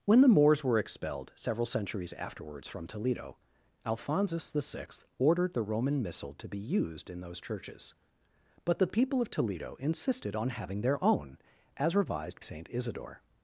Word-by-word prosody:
When 220 +5 +9
the 275 - +9
Moors 150 - +8
were 120 -4 +3
expelled 105 - -2
several 120 +1 -2
centuries 100 -5 -2
afterwards 75 -3 -9
from 85 - -9
Toledo, 115 +5 -4 0.5
Alphonsus 165 - 0
the 150 - -1
Sixth - - -3
ordered 170 +6 +4
the 120 - 0
Roman 120 +7 0
missal 80 - -1
to - - -10
be 100 - -7
used 85 -6 -2
in 90 0 -9
those 90 0 -4
churches; - - -8 0.7
but 175 0 +1
the 190 - +5
people 255 - +2
of 235 - -1
Toledo 100 -8 -3
insisted 155 - +1
on 110 +4 -1
having 105 -5 -5
their 135 +5 +1
own, 70 -2 +2 0.4
as 165 +6 +1
revised 85 - -1
Saint 80 +2 -5
Isidore. 120 -2 -4
120 Hz, 165 wpm, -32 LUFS, 100-160 Hz, 0.7 s, When